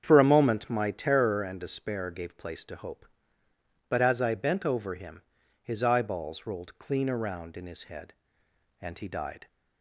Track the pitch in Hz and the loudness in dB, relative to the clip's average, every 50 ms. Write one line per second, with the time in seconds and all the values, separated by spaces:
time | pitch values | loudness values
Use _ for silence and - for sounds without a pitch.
0 | - - 160 143 135 139 147 151 147 127 110 104 - - 120 107 107 104 98 - | 8 10 8 10 10 8 8 6 6 4 2 0 -2 -4 -2 -2 -2 -2 -4 -4
1 | - 151 143 135 127 110 104 104 101 92 92 92 87 85 - - _ 110 104 98 | -2 2 2 4 4 2 0 0 -2 -6 -8 -8 -8 -8 -8 -8 _ -6 -6 -6
2 | 92 90 85 90 87 85 - - - 85 82 - - - 95 - - 90 80 _ | -6 -8 -6 -8 -10 -10 -10 -12 -10 -10 -10 -10 -12 -14 -14 -12 -10 -12 -12 _
3 | - _ _ _ _ _ _ _ _ _ _ _ _ _ _ _ _ _ 127 120 | -18 _ _ _ _ _ _ _ _ _ _ _ _ _ _ _ _ _ 2 4
4 | 123 127 127 117 127 117 113 98 - 139 180 196 - 156 127 113 101 98 90 87 | 4 4 4 2 0 0 0 0 -2 -2 -2 0 0 -2 -2 -2 -4 -6 -8 -8
5 | 95 80 78 - _ _ _ _ _ _ _ _ _ - 117 107 123 120 120 123 | -12 -16 -16 -18 _ _ _ _ _ _ _ _ _ -8 -4 0 2 2 4 2
6 | 113 104 98 85 78 78 80 - - 113 98 87 87 - - _ - - 143 135 | 2 0 -4 -4 -4 -8 -10 -10 -8 -8 -8 -8 -10 -14 -18 _ -6 -4 -2 -2
7 | 135 131 127 117 113 104 92 87 82 85 80 92 90 87 82 - - - 85 76 | 0 -2 -2 -2 -4 -4 -6 -6 -10 -10 -12 -12 -12 -12 -12 -12 -12 -12 -12 -12
8 | 82 - _ _ _ _ _ _ _ _ _ _ _ _ _ _ - 87 87 - | -14 -14 _ _ _ _ _ _ _ _ _ _ _ _ _ _ -10 -10 -8 -8
9 | 107 92 90 82 73 71 - - - _ _ _ _ _ _ _ | -10 -6 -6 -6 -6 -6 -10 -14 -20 _ _ _ _ _ _ _